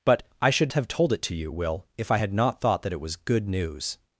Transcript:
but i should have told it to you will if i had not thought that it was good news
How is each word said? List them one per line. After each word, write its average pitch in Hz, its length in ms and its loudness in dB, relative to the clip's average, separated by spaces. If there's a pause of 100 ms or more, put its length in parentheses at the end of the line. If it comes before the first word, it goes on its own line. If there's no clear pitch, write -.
but 127 200 4 (180)
i 131 80 4
should 139 240 0
have 135 160 0
told 165 240 2
it - 100 0
to - 140 -6
you 78 160 -6
will 82 340 -4 (100)
if - 140 -8
i 107 80 4
had 104 160 0
not 117 300 0
thought 104 220 2
that 92 100 -2
it 78 60 -6
was 80 160 -6
good 110 320 0
news 85 500 -4 (220)